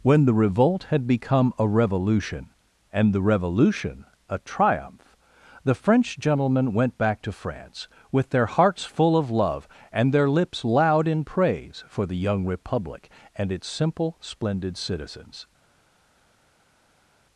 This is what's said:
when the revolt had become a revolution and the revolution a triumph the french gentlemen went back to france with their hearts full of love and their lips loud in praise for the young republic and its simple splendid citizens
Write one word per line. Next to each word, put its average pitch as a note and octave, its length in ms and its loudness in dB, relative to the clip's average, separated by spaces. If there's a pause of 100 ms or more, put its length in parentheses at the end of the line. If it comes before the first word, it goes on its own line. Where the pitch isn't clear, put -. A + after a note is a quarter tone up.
when C#3+ 220 6
the B2 80 4
revolt A2 520 2
had C#3 200 -2
become B2+ 540 0
a A2 80 2
revolution G2+ 840 0 (420)
and G#2 220 2
the G2 80 0
revolution F#2+ 840 0 (240)
a F#2+ 100 -6
triumph - 760 -4 (480)
the C3 120 0
french A#3 420 2
gentlemen C3 560 0
went A#2 240 0
back A2 240 -2
to G2+ 120 -8
france - 560 -12 (200)
with C3 200 0
their B2 160 2
hearts F3+ 400 2
full D#3+ 320 2
of C#3 120 0
love F#2 380 0 (240)
and B2+ 220 2
their C#3+ 160 4
lips E3 340 -2
loud D#3 420 2
in D#3 200 -2
praise F2 640 -2
for G2+ 160 -4
the F2+ 100 -6
young G2 300 -2
republic F#2 640 -6 (260)
and G2 160 -4
its - 160 -6
simple D#3+ 540 -4
splendid F#2+ 560 -6
citizens - 720 -10 (1900)